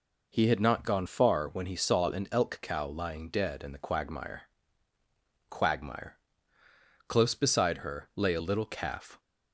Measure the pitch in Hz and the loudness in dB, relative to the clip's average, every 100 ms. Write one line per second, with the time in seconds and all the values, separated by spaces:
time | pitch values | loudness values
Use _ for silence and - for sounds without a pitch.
0 | _ _ _ - 110 104 113 113 - 98 | _ _ _ 2 4 6 4 2 0 0
1 | 92 - 120 82 76 90 92 90 - 101 | -2 2 4 4 -2 -6 -6 -4 0 2
2 | 87 92 101 117 120 - - 80 73 78 | 2 -2 -2 0 0 -4 -6 -4 -4 -4
3 | 85 78 82 104 92 71 71 71 - 80 | -6 -6 -4 -2 -2 -4 -10 -12 -4 -4
4 | 76 73 - 50 - _ _ _ _ _ | -2 -8 -8 -12 -16 _ _ _ _ _
5 | _ _ _ _ _ - 82 76 73 - | _ _ _ _ _ 0 0 0 -6 -10
6 | - _ _ _ _ _ - _ _ _ | -12 _ _ _ _ _ -20 _ _ _
7 | _ 117 113 - 135 - 87 - 76 71 | _ 4 4 2 2 4 2 0 -6 -10
8 | - - 101 82 87 101 110 - 73 - | -10 0 0 2 0 -2 -2 -4 -6 -6
9 | - - _ _ _ | -14 -20 _ _ _